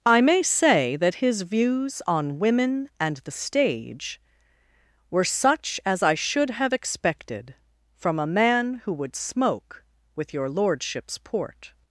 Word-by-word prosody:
I 235 0 +8
may 320 +9 +6
say 250 - +4
that 175 +4 +1
his 245 -7 0
views 250 +7 -1
on 150 -4 -1
women 255 +5 +1
and 155 -2 -1
the 130 - -14
stage 245 - -2 0.9
were 185 +1 +2
such 270 - +1
as 190 -1 0
I 155 0 +4
should 285 - 0
have 265 +1 -1
expected 135 - -3 0.4
from 160 - -2
a 150 - -1
man 240 +7 +2
who 195 - -3
would 140 -5 -8
smoke 265 - -3 0.3
with 155 0 -7
your 135 -2 -3
lordship's 180 -2 -2
port. 65 - -8
205 Hz, 140 wpm, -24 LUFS, 155-255 Hz, 0.9 s, I